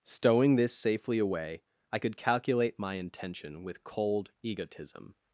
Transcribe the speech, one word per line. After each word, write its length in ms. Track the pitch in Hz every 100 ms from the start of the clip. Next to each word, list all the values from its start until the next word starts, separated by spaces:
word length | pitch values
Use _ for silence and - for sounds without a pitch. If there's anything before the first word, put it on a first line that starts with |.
Stowing 520 | - - 120 117 139
this 200 | 127 120
safely 440 | - 113 107 - 113
away, 420 | 101 87 80 82 _ _ _
I 80 | 110
could 200 | 113
calculate 600 | 107 - 120 - 120 120 -
my 180 | 98
intention 680 | 95 90 - 92 87 76 78
with 200 | 92 87
cold 480 | - - 107 104 95 _
egotism. 720 | 117 98 87 - 73 - - - _